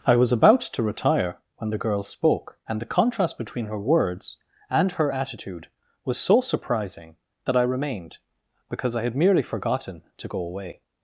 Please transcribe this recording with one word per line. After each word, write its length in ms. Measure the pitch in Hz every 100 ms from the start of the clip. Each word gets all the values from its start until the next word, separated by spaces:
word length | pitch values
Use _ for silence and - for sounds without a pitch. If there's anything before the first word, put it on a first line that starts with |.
I 120 | -
was 160 | 123 120
about 300 | 117 180 254
to 200 | - -
retire, 560 | 110 - 143 156 90 - _ _
when 120 | 107
the 80 | 107
girl 240 | 110 101
spoke, 560 | 101 - 160 104 - - -
and 140 | 107
the 60 | -
contrast 500 | - 240 - 180 -
between 300 | 113 123 117
her 100 | 107
words 600 | 107 160 95 92 - - _ _ _
and 240 | 131 185
her 180 | - 147
attitude 580 | 131 131 - - 90 - _ _ _ -
was 100 | 120
so 240 | - 240
surprising 760 | - 117 - 117 101 - 82 - _ _
that 140 | - 123
I 60 |
remained, 540 | 123 127 143 107 82 - _ _ _ _ _
because 260 | 117 127 113
I 60 |
had 140 | 117 120
merely 260 | 180 180
forgotten 640 | 123 107 117 127 - 85 _ -
to 120 | -
go 80 | 98
away. 420 | 87 92 95 76 _ _